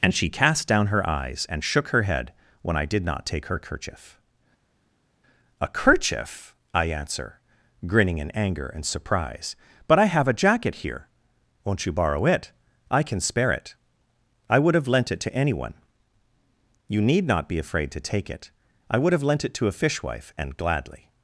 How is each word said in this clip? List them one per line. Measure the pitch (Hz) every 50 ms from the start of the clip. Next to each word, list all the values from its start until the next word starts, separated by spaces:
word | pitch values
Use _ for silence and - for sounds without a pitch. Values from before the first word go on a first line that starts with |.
And | - 185 -
she | - - -
cast | - - 131 151 160 - -
down | - 110 104 104
her | 101 104 104 92
eyes | 82 78 71 67 64 65 - - -
and | 85 76 -
shook | - - 147 143 -
her | - 120 104
head | 98 82 65 60 - _ _ _ _ _ _
when | - - 82
I | 76 73
did | 76 104 104 85
not | 85 69 69 -
take | - - 78 -
her | - 92 -
kerchief. | - - - - - - - - - - - _ _ _ _ _ _ _ _ _ _ _ _ _ _ _ _ _ _ _ _ _ _ _ _ _ _ _ _ _
"A | -
kerchief?" | - - - - 262 311 339 - - - 53 - - - - - - _ _ _ _ -
I | 87 82
answer, | 82 80 76 73 - - - 64 52 - _ _ _ _ _ _ _ _ _ -
grinning | 85 101 113 101 92 85 78
in | 73 78
anger | - 107 104 95 87 73 67
and | 64 - 80 69
surprise. | - - - - - 104 90 80 60 57 - - - - _ - _ - _ -
"But | - 156
I | 180 214
have | 202 165 156 135
a | 131 120
jacket | - 185 196 226 233 - 101 -
here | - - 71 60 - - _ _ _ _ _ _ _ _ _ _ _ _
won't | 101 98 87 -
you | 95
borrow | 78 - 85 76 73 73 101
it? | 160 185 - - - _ _ _ _ _ _ _ _
I | 127 139 151
can | - 110 92
spare | - - - 120 127 123
it | 78 - _ - - _ _ _ _ _ _ _ _ _ _ _ _ _ _ _
I | 113 135
would | 147 170 160
have | 170 139
lent | 123 127 127 120 -
it | 92 -
to | - - -
anyone. | 127 139 147 104 69 62 55 - _ _ _ _ _ _ _ _ _ _ _ _ _ _ _ _ _ _ _ _ _ _
You | _ 107 107
need | 104 120 156 202 190
not | 143 104 82 73 -
be | - 82
afraid | 76 - - 82 76 71
to | - 76
take | - - - 82 78 -
it. | 65 - - - _ _ _ _ _ _ _ _
I | 113
would | 120 143 175
have | 175 160 139
lent | 143 147 147 -
it | - -
to | - 120
a | 101 92 -
fishwife, | 160 151 - - - 64 58 58 - - _
and | - 73 71 69
gladly." | - 85 85 82 71 62 - 71 - _ _ _ _